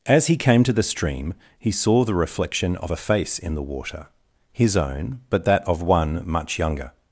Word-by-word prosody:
As 150 Hz, +4 st, +5 dB
he 165 Hz, 0 st, +4 dB
came 125 Hz, -3 st, +6 dB
to 125 Hz, 0 st, +1 dB
the 110 Hz, -, +2 dB
stream, 70 Hz, -2 st, -3 dB, 0.3 s
he 110 Hz, -, -1 dB
saw 110 Hz, +5 st, +4 dB
the 110 Hz, -5 st, -2 dB
reflection 90 Hz, +1 st, -1 dB
of 90 Hz, -1 st, -8 dB
a 85 Hz, -, -2 dB
face 100 Hz, +5 st, -1 dB
in 85 Hz, -3 st, -7 dB
the 75 Hz, -, -5 dB
water 70 Hz, -2 st, -9 dB, 0.5 s
his 115 Hz, -4 st, +4 dB
own, 85 Hz, -, -3 dB
but -, -, 0 dB
that 100 Hz, 0 st, +3 dB
of 85 Hz, -1 st, -1 dB
one 85 Hz, -2 st, +1 dB
much 80 Hz, -1 st, -3 dB
younger. 80 Hz, -4 st, -3 dB
90 Hz, 205 wpm, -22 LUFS, 80-110 Hz, 0.5 s, came